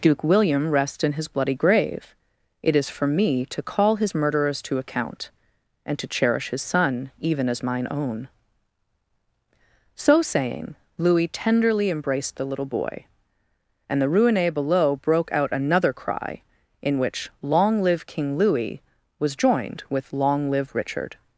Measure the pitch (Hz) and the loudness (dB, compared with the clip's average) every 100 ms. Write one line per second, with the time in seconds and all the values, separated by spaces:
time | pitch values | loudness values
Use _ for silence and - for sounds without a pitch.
0 | 165 143 156 202 202 143 156 143 143 - | 4 4 4 4 4 2 2 0 -2 -2
1 | 151 143 156 139 131 131 165 214 76 - | -2 -2 -6 -2 -2 2 4 4 0 -6
2 | - _ _ _ _ _ - 147 139 - | -14 _ _ _ _ _ 2 2 0 -2
3 | 143 151 208 127 127 - - - 208 214 | 0 2 2 0 -2 -8 -4 2 2 2
4 | 214 156 151 147 147 139 - 131 - 127 | 0 0 0 0 -2 -4 -4 -4 -2 -6
5 | 117 - - _ _ _ _ _ - 147 | -6 -8 -16 _ _ _ _ _ -8 -6
6 | - - 123 120 - 127 - 180 156 123 | -6 0 0 0 -4 -8 -2 0 2 -2
7 | 135 _ 170 147 127 120 127 123 123 143 | -8 _ -4 0 -2 -2 -4 -4 -4 -4
8 | 139 110 131 _ _ _ _ _ _ _ | -4 -6 -10 _ _ _ _ _ _ _
9 | _ _ _ _ _ _ _ _ _ - | _ _ _ _ _ _ _ _ _ 0
10 | - 311 311 147 127 - - - _ - | 4 6 4 -2 -2 -6 -10 -14 _ -2
11 | 170 170 170 - 220 226 226 214 202 156 | 2 2 0 -2 0 2 2 2 0 -2
12 | 143 135 135 - 139 135 135 117 65 - | -2 -2 -4 -6 -6 -4 -4 -2 -4 -8
13 | - _ _ _ _ _ _ _ - 139 | -16 _ _ _ _ _ _ _ -4 -2
14 | 135 180 233 208 175 151 143 185 151 143 | 2 4 4 2 0 -2 0 2 2 0
15 | - 160 165 147 143 135 139 175 175 - | 2 0 2 0 0 0 2 2 2 -2
16 | - - - - _ _ _ _ 143 139 | -6 -4 -6 -10 _ _ _ _ -2 0
17 | 127 - - _ 143 160 208 220 185 170 | 0 -4 -12 _ 0 2 4 2 2 0
18 | - - 143 143 208 139 110 - _ _ | -4 -4 -4 0 2 2 -2 -8 _ _
19 | _ _ 147 139 262 160 107 - - 135 | _ _ -4 2 2 2 -2 -10 -4 -4
20 | - 139 135 143 143 139 135 120 - - | -4 -2 0 2 0 -2 -2 -4 -4 -6
21 | - - _ | -8 -12 _